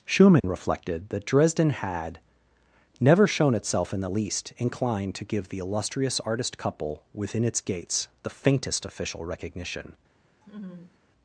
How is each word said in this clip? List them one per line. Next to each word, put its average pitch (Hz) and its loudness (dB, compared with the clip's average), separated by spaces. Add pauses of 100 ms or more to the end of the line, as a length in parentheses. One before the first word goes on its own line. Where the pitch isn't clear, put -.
Schumann 107 6
reflected 87 -4
that 101 -6
Dresden 156 2
had 85 -6 (840)
never 170 8
shown 143 2
itself 95 -2
in 98 -2
the 95 -4
least 98 -4
inclined 113 -2
to - -10
give 101 -4
the 98 -6
illustrious 107 -4
artist 117 -4
couple 76 -6 (100)
within 107 -2
its 113 0
gates - -4 (140)
the - -6
faintest - 0
official 85 -8
recognition. 85 -10 (1300)